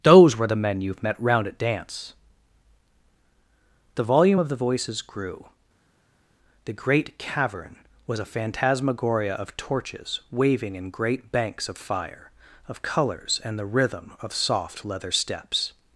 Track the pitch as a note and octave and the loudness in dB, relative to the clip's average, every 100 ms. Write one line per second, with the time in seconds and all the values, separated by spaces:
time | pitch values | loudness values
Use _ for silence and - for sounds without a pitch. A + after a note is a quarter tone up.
0 | D#3 F#3 E3 A2 A2+ A2 G#2+ F#2+ F#2+ F#2 | 12 12 10 6 0 0 0 -2 -4 -4
1 | G#2+ - A#2+ A#2+ G2+ - A#2 G2+ - - | -4 -2 0 0 0 -4 -4 -4 -8 -14
2 | - - _ _ _ _ _ _ _ _ | -16 -20 _ _ _ _ _ _ _ _
3 | _ _ _ _ _ _ _ _ _ - | _ _ _ _ _ _ _ _ _ -6
4 | A2+ C#3 F#3 G3 D3+ C3 B2 B2+ - G#2+ | 2 4 6 4 0 -2 -2 -2 -4 -10
5 | - G#2 F#2+ E2 - _ _ _ _ _ | -10 -10 -10 -10 -18 _ _ _ _ _
6 | _ _ _ _ _ _ - G#2 C3 C#3+ | _ _ _ _ _ _ -12 -6 2 2
7 | - - - - B2+ G2+ D#2 - _ _ | 0 -12 -8 -2 -2 -4 -16 -20 _ _
8 | - A2 G2 A#2 A2 - C3 C3+ C#3 A#2+ | -6 -6 -4 -6 -6 0 0 2 0 0
9 | A#2 A2+ G#2 F#2+ G2+ - - C3+ - - | 0 0 -2 -6 -8 -12 -4 -4 -4 -14
10 | - - _ B2 C#3 B2 G#2+ F#2+ F#2 - | -10 -12 _ 0 2 2 -2 -8 -10 -4
11 | A2+ B2+ - B2 A2 - - F#2+ - G2 | -2 -2 -2 -2 -2 -6 -10 -10 -4 -4
12 | E2+ - - _ - - - - - - | -4 -12 -20 _ -20 -20 -16 -10 -4 0
13 | C3+ E2+ - - A#2 G#2+ G2+ A#2+ B2+ F2 | 0 -4 -6 -6 -4 -6 0 2 2 -2
14 | E2+ - A2 - - G#2+ E2 - G#2+ F#2+ | -14 -14 -10 -4 0 0 -2 -12 -8 -8
15 | F#2 - - F2 - - - - _ | -4 -4 -4 -8 -4 -4 -4 -12 _